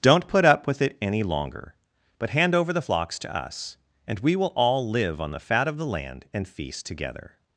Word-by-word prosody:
Don't 150 +7 +7
put 195 -4 +4
up 145 -1 +8
with 140 0 -2
it 135 - +1
any 105 +1 0
longer, 75 - -5 0.4
but - - -4
hand 175 +6 +4
over 175 +1 +2
the 175 - 0
flocks 85 - -2
to - - -7
us, - - -8 0.3
and 115 - -5
we 160 +6 +3
will 190 -2 0
all 125 0 +3
live 110 -9 -1
on 75 -2 -5
the - - -8
fat - - +2
of 155 -1 -2
the 160 +1 -5
land 70 - -7
and 100 -2 -4
feast 75 -8 -10
together." - - -9
120 Hz, 220 wpm, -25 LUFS, -, 0.4 s, up